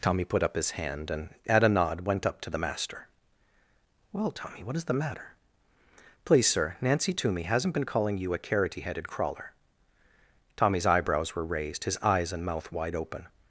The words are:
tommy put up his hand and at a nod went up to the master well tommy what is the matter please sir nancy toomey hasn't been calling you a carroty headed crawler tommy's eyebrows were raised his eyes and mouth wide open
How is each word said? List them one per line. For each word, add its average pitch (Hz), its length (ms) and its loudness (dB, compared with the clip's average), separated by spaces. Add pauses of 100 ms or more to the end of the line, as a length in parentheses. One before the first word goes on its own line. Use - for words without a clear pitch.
tommy 90 240 2
put 92 180 2
up 85 120 -2
his 80 160 -2
hand 78 400 -6
and 78 180 -4 (180)
at 110 160 6
a 113 60 8
nod 87 320 4
went 95 240 0
up - 160 -2
to - 80 -10
the 80 80 -4
master - 500 -6 (1040)
well 202 200 -2
tommy - 320 -12
what 117 120 -6
is 165 100 -4
the - 80 0
matter 139 420 -4 (920)
please 135 220 6
sir 82 340 2
nancy 143 320 2
toomey 92 300 0
hasn't 127 300 0
been 143 120 0
calling 104 320 0
you 92 160 -2
a 87 60 -2
carroty 95 420 0
headed 82 260 -6
crawler - 460 -4 (1040)
tommy's 98 280 2
eyebrows 85 500 2
were 82 100 -4
raised 78 400 -4
his 92 160 -2
eyes 92 320 2
and 85 120 -6
mouth 82 260 -6
wide 82 240 -4
open 80 320 -6 (240)